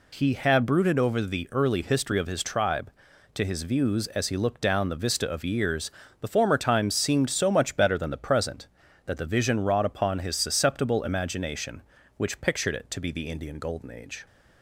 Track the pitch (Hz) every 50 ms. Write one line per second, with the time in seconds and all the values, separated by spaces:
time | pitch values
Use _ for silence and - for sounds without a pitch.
0 | _ _ - - 143 139 123 - - 143 135 131 123 113 139 170 190 185 165 135
1 | 127 123 113 117 107 95 95 90 82 - - 131 139 135 110 90 85 - 135 135
2 | - - 107 98 87 85 92 82 - - - 117 107 92 80 67 - - _ _
3 | - - - _ _ _ _ - 104 92 92 80 82 85 120 147 143 110 101 113
4 | 104 - - 101 - - 95 92 107 120 - - - 101 95 98 98 90 82 78
5 | 101 120 - - 104 - 82 78 - 87 104 117 107 87 80 78 - - - -
6 | - - _ _ - - - 208 226 208 156 123 - 127 120 110 104 104 - -
7 | - - 147 143 135 123 - - 185 190 202 170 131 - - - 104 95 95 85
8 | 87 76 67 - - - 139 120 - - - - - _ _ _ _ _ _ _
9 | _ - 87 - 85 82 104 120 117 127 117 107 98 101 98 101 104 101 - -
10 | 104 98 95 92 85 90 82 - - - - - - 139 - - 139 120 120 110
11 | - 87 92 92 92 90 - 92 92 78 73 - - - 60 - - _ _ -
12 | - _ _ - 107 98 - - - 180 - - - 98 76 - - _ - 98
13 | 87 87 73 82 78 80 82 78 80 76 73 76 - 82 82 80 - 64 58 60
14 | 62 - - - - _ _ _ _ _ _ _